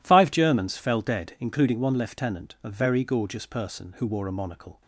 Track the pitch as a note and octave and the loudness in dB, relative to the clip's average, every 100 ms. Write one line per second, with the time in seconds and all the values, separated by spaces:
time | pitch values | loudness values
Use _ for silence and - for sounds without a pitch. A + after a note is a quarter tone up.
0 | - F#3 F3+ - D#3+ B2 F#2+ - C3 A#2 | 8 6 6 4 4 2 0 -6 -2 -2
1 | G#2 F#2 E2+ - A#2+ C#3 C3+ A#2 C3+ B2+ | 0 -4 -6 -8 -6 2 2 2 0 0
2 | A2+ - B2 F2+ D2+ - A2 G2+ B2+ B2+ | -4 -4 -4 -4 -10 -14 -12 -2 0 0
3 | B2+ B2 G2+ A2 - B2 G2+ - F2+ - | 0 -2 -2 -6 -8 -8 -8 -10 -14 -6
4 | A#2 G#2 G2 F#2+ F#2 E2 - - | -4 -2 -4 -4 -6 -10 -18 -20